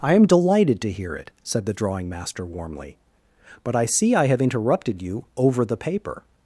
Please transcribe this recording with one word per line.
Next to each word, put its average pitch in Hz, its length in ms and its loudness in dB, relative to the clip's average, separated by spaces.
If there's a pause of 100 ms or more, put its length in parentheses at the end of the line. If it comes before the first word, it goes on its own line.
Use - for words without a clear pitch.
'I 143 140 2
am 214 100 8
delighted 180 560 4
to 107 100 -4
hear 90 240 -8
it,' - 160 -14 (120)
said 107 220 -4
the 107 80 -2
drawing 95 360 -4
master 87 360 -10
warmly. 82 520 -12 (640)
'But 120 120 -4
I 117 100 2
see 226 300 0
I 156 120 2
have 127 140 2
interrupted 123 600 0
you 92 240 -8 (120)
over 127 260 4
the 110 140 -2
paper. - 460 -8 (220)